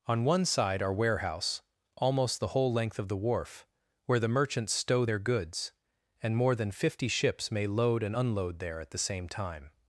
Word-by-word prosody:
On 115 Hz, -1 st, +1 dB
one 175 Hz, +7 st, +4 dB
side 95 Hz, -, +2 dB
are 95 Hz, 0 st, 0 dB
warehouse 110 Hz, +1 st, 0 dB, 0.4 s
almost 130 Hz, -2 st, +2 dB
the -, -, -1 dB
whole 130 Hz, -2 st, +2 dB
length 115 Hz, -2 st, -1 dB
of 105 Hz, -, -4 dB
the 105 Hz, 0 st, -3 dB
wharf, 115 Hz, +5 st, -3 dB, 0.4 s
where 125 Hz, -1 st, +3 dB
the 115 Hz, -, +1 dB
merchants 120 Hz, -4 st, +1 dB
stow 125 Hz, -1 st, +3 dB
their 115 Hz, -3 st, +1 dB
goods; 100 Hz, -6 st, -2 dB, 0.5 s
and 115 Hz, 0 st, 0 dB
more 125 Hz, +1 st, +4 dB
than 110 Hz, -4 st, -2 dB
fifty 145 Hz, -, -1 dB
ships -, -, +1 dB
may 105 Hz, -2 st, -1 dB
load 115 Hz, +2 st, +2 dB
and 105 Hz, +1 st, -2 dB
unload 105 Hz, -8 st, -1 dB
there 80 Hz, -2 st, -6 dB
at 80 Hz, -, -13 dB
the 90 Hz, -, -8 dB
same 90 Hz, -1 st, -1 dB
time. 85 Hz, -8 st, -8 dB
115 Hz, 195 wpm, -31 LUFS, 95-125 Hz, 0.5 s, one